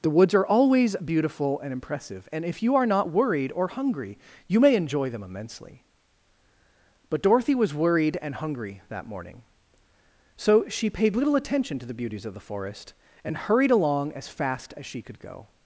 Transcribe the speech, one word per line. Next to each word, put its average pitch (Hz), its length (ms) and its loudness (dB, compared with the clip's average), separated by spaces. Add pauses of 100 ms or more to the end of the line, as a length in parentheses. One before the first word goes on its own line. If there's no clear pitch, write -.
The 156 80 0
woods 175 240 6
are 196 120 4
always 247 500 4
beautiful 147 640 -2
and 139 120 -8
impressive, 127 600 -8
and 160 120 -6
if 170 200 -6
you 247 120 2
are 254 120 4
not 196 240 0
worried 160 420 0
or 180 160 -2
hungry 160 480 -4 (300)
you 196 120 4
may 277 160 8
enjoy 143 360 -2
them 113 100 -8
immensely; 98 640 -12 (1300)
but 156 100 -2
Dorothy 233 320 4
was 214 220 0
worried 160 440 2
and 147 140 -8
hungry 113 560 -8
that 101 160 -10
morning, 101 380 -14 (920)
so 214 320 4
she 220 220 -4
paid 202 260 0
little 285 200 2
attention 277 420 -2
to 120 80 -8
the 120 80 -8
beauties 110 320 -6
of 104 80 -8
the 101 60 -14
forest, 101 560 -10 (280)
and 156 140 -6
hurried 254 320 2
along 147 440 2
as - 140 -12
fast 131 480 -6
as - 120 -14
she 120 160 -10
could - 160 -16
go. 95 300 -16 (160)